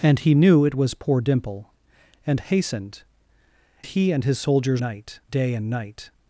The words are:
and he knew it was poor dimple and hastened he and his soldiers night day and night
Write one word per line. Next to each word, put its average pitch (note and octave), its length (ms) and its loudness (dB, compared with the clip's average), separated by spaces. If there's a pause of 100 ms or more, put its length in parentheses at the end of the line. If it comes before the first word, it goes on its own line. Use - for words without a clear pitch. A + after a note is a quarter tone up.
and D3 160 4
he D#3 140 2
knew D#3 320 6
it C#3 100 -2
was C3 200 -2
poor C3+ 260 -2
dimple A2+ 500 -4 (540)
and C#3+ 140 -2
hastened A2 640 -6 (800)
he F#3+ 300 -2
and C#3 100 -2
his B2+ 160 -2
soldiers C3 440 0
night A2 400 -10 (100)
day B2+ 240 -4
and A2 160 -6
night A2 400 -10 (180)